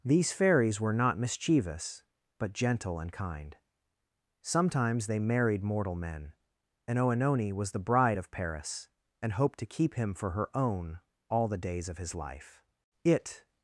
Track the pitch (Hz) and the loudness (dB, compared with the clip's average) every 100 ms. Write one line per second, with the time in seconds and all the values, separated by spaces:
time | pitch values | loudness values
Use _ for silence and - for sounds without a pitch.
0 | 123 165 170 - 190 160 113 104 110 110 | 4 4 4 2 4 6 4 2 0 2
1 | 127 95 120 - - 156 87 78 - - | 2 0 -4 -2 2 4 2 -6 -10 -12
2 | _ _ _ _ 104 101 123 120 98 85 | _ _ _ _ -6 0 0 0 -2 -4
3 | 85 - 95 78 76 - _ _ _ _ | -6 -6 -6 -6 -12 -16 _ _ _ _
4 | _ _ _ _ - 165 180 139 117 120 | _ _ _ _ -2 2 2 2 2 0
5 | 104 107 107 120 117 104 104 104 95 90 | 0 0 2 2 2 2 0 -2 -2 -4
6 | 85 78 73 - _ _ _ _ - 120 | -6 -8 -12 -18 _ _ _ _ -4 0
7 | 127 120 139 135 104 98 101 98 92 123 | 2 2 2 2 0 -2 -2 -4 2 4
8 | 127 101 - - 87 78 - - - _ | 4 2 -4 -6 -4 -4 -8 -12 -14 _
9 | _ _ 117 101 139 - 110 - 160 - | _ _ -4 0 0 0 -10 -2 0 0
10 | 107 92 101 90 104 131 127 95 82 85 | -2 -2 -4 -2 -2 0 -2 -2 -6 -10
11 | _ _ _ 113 113 101 90 87 87 85 | _ _ _ 0 0 -2 -4 -4 -6 -8
12 | 85 87 71 69 - - _ _ _ _ | -8 -8 -10 -12 -18 -20 _ _ _ _
13 | 170 160 - - _ _ | 2 2 0 -18 _ _